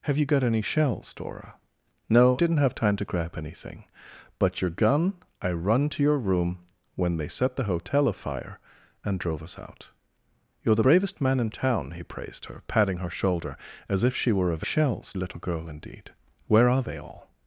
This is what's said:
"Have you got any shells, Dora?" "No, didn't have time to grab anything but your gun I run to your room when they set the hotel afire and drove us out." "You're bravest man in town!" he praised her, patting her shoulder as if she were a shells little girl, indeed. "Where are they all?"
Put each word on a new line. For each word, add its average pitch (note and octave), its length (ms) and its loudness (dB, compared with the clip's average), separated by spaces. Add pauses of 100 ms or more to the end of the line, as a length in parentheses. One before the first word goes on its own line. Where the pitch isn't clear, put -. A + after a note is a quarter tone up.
"Have C#3+ 120 0
you D3+ 80 2
got C#3 180 2
any A2+ 200 2
shells, - 500 -2
Dora?" - 440 -10 (520)
"No, B2 300 6
didn't E3 220 2
have C#3+ 180 2
time G2+ 220 2
to G2+ 80 -2
grab E2 320 -4
anything - 480 -10 (520)
but F#2 240 0
your F#2 80 2
gun C#3 440 2 (280)
I F#2 120 -2
run G#2 380 2
to - 120 -2
your D3 140 4
room F2+ 480 0 (320)
when F2 180 2
they D#2 140 -2
set - 260 -2
the G#2+ 140 -2
hotel B2 400 0
afire D2+ 500 -6 (460)
and G2 120 0
drove D#2+ 240 -4
us E2 160 -10
out." - 340 -16 (680)
"You're A2 240 2
bravest F3+ 360 2
man C3 180 2
in A2+ 80 0
town!" G#2+ 440 -2
he E2+ 120 -8
praised - 400 -10
her, - 240 -14
patting G2 300 0
her F2+ 100 -6
shoulder E2+ 480 -2 (320)
as G2 160 0
if B2 100 0
she - 180 0
were F#2 200 2
a E2 140 -4
shells - 500 -2
little F2+ 260 -6
girl, E2 260 -4
indeed. - 440 -12 (360)
"Where A2+ 220 6
are C3 140 2
they D#2+ 160 -6
all?" - 340 -16 (140)